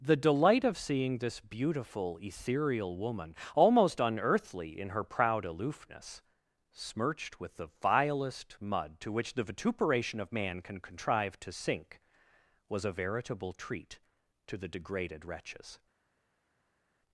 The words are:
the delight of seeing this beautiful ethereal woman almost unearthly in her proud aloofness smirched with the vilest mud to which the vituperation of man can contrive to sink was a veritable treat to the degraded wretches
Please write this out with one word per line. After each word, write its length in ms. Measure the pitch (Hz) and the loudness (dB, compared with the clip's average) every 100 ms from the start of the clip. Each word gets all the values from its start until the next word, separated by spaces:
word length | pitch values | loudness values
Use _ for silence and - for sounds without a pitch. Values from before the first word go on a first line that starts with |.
the 120 | 127 | 4
delight 480 | 151 156 143 170 254 | 6 6 6 8 6
of 160 | 254 180 | 4 0
seeing 400 | - 139 131 123 | -2 0 0 0
this 200 | 120 - | -2 -6
beautiful 760 | 107 110 143 147 117 107 90 82 | -12 -2 -2 -2 -4 -4 -4 -4
ethereal 800 | 98 - - 131 151 117 95 87 | -10 -6 -2 0 0 0 -2 -4
woman 380 | 113 110 80 - - | -4 -4 -8 -12 -2
almost 460 | - 185 240 180 - | 8 8 10 6 4
unearthly 800 | 120 110 113 202 - 92 80 82 | 2 2 2 2 0 -8 -8 -8
in 100 | 98 | -4
her 140 | 101 | -4
proud 420 | 98 - 117 110 | -4 2 4 2
aloofness 800 | 95 82 120 147 - - - - _ _ _ _ _ | -2 -4 -6 -6 -16 -16 -16 -18 _ _ _ _ _
smirched 680 | - - 107 127 156 - - | -14 -10 -2 -2 -4 -12 -12
with 200 | 87 - | -14 -10
the 100 | 82 _ | -12 _
vilest 720 | 98 117 147 143 135 - - - | 4 4 4 0 -4 -6 -16 -12
mud 360 | 104 98 78 80 | -2 -2 -2 -8
to 100 | 113 | -4
which 220 | 107 113 | -2 -2
the 100 | 131 | -4
vituperation 760 | 107 101 226 233 180 123 117 113 | -4 -2 -4 0 2 2 0 -6
of 140 | 98 | -4
man 300 | 117 98 90 | -4 -4 -6
can 180 | - 98 | -10 -12
contrive 580 | - 87 - 113 101 - | -12 -6 0 0 0 -6
to 120 | - | -12
sink 480 | - - 95 82 - _ _ _ _ _ _ _ | -6 -4 -4 -8 -20 _ _ _ _ _ _ _
was 200 | 104 101 | -4 -2
a 60 | |
veritable 600 | 90 92 113 - 104 95 | -2 -4 -4 -6 -6 -8
treat 480 | - - 85 - - _ _ _ _ - | -8 -8 -8 -10 -20 _ _ _ _ -12
to 100 | 101 | -10
the 120 | 92 | -8
degraded 580 | 92 82 95 87 78 82 | -10 -6 -4 -4 -8 -10
wretches 540 | 80 - - - - _ _ _ _ _ _ _ _ _ _ _ _ _ | -10 -12 -18 -18 -20 _ _ _ _ _ _ _ _ _ _ _ _ _